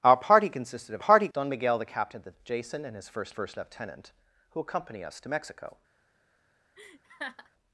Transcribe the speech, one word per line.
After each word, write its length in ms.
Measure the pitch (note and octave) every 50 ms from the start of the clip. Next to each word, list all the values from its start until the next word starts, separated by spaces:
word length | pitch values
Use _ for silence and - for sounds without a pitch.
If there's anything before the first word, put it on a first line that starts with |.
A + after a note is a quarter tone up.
| -
Our 140 | B2 B2+
party 320 | B2+ - - G#3 G#3+ G#3 F3
consisted 460 | - C3+ A#2+ - - A#2 - - G#2+
of 80 |
party, 320 | F#2+ - - G#3+ G#3+ G#3 D#3 -
Don 160 | C#3+ C#3 C#3+
Miguel, 280 | C#3 A#2 B2 B2 A#2+ A2+
the 80 | A2+
captain 340 | - - A#2 G#2 - - -
of 40 | -
the 100 | F#2+ - _
Jason 440 | _ - A#2+ A#2 A#2 - - D3 D3+
and 100 | B2+ A2
his 140 | G2+ F#2 -
first 260 | - A2 G2 -
first 260 | - - G2+ F#2 -
lieutenant, 540 | G#2+ F#2+ - - - A#2 F#2+ C2+ B1+ - - _ _ _ _ _ _ _ _
who 80 | _ D#3+
accompany 440 | D3+ - - F3+ E3+ - A2+ G2+ F2
us 160 | D#2 - -
to 80 | -
Mexico. 500 | B2 C#3+ D3+ - - - - - - - _ _ _ _ _ _ _ _ _ _ _ _ _ _ _ _ _ _ _ _ - G#4 G4 E4+ C4+ _ _ - - D4 C4 A#3+ - - - _ _ _ _